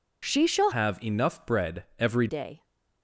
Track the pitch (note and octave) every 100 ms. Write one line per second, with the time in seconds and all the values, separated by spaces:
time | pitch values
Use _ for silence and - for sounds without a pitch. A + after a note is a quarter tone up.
0 | _ _ - C#4 E4 - G4+ B2 G#2+ G2
1 | A2 G#2+ C#3+ - - A2+ E2+ F2 - -
2 | A#2 A#2+ A2+ D3+ G2+ - _ _ _ _